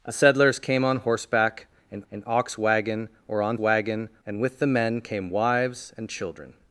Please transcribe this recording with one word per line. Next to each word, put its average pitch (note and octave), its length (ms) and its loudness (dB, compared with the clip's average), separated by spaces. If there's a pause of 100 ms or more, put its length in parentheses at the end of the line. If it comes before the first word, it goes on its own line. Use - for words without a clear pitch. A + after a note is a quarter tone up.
The - 80 -10
settlers C#3 480 4
came C3 240 0
on C3 140 2
horseback, A2 680 0 (240)
in G#2 200 -12
in G#2 160 -12
ox A#2+ 320 -2
wagon, A2 500 0 (180)
or G#2+ 140 -2
on G#2+ 180 0
wagon, A2 500 0 (160)
and G#2 160 -6
with B2+ 180 -2
the D3 80 0
men A#2 340 0
came F#2+ 300 -6
wives B2 680 -2
and A2 120 -8
children. D2+ 460 -10 (160)